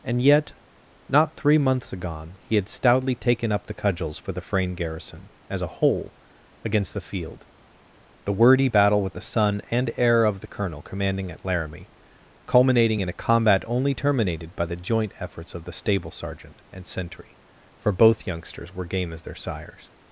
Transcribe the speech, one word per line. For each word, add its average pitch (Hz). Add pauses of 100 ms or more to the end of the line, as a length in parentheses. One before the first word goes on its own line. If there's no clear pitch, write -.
And 123
yet, 143 (540)
not 151
three 147
months 131
agone 85
he -
had 101
stoutly 127
taken 117
up 104
the 107
cudgels 87
for -
the 87
Frayne 92
garrison, 80 (200)
as 95
a 87
whole, 110 (480)
against 104
the 104
field, - (800)
the 101
wordy 127
battle 104
with 95
the 98
son 104 (100)
and 123
heir 117
of 101
the -
colonel 87
commanding 98
at 87
Laramie 85 (560)
culminating 120
in 90
a -
combat 110
only 131
terminated 92
by 87
the 85
joint 110
efforts 85
of 85
the 85
stable 92
sergeant - (100)
and 92
sentry, - (380)
for -
both 113
youngsters 87
were 92
game 90
as 82
their -
sires. - (220)